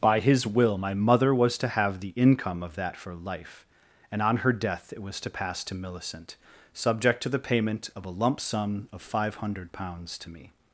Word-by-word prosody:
By 110 0 +6
his 130 +1 +5
will 110 -2 +4
my 100 +1 -3
mother 120 +6 +6
was 120 -1 +3
to 130 - 0
have 100 -5 0
the 95 -1 -9
income 125 -9 +4
of 85 -3 -10
that - - -5
for 90 - -12
life 90 +1 -10 0.5
and 105 0 -3
on 110 +3 +4
her 130 +2 +4
death 90 -7 -4
it - - -11
was 100 0 -8
to - - -5
pass - - -5
to 95 - -7
Millicent, 90 -3 -9 0.4
subject 120 +1 +2
to - - -2
the 140 - 0
payment 115 -4 -1
of 100 - -12
a 95 - -10
lump 115 +10 0
sum 105 +1 -3
of - - -14
five 105 -1 -2
hundred 100 -5 -7
pounds 85 -2 -9
to 85 - -13
me. 85 -1 -18
105 Hz, 210 wpm, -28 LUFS, 95-120 Hz, 0.5 s, By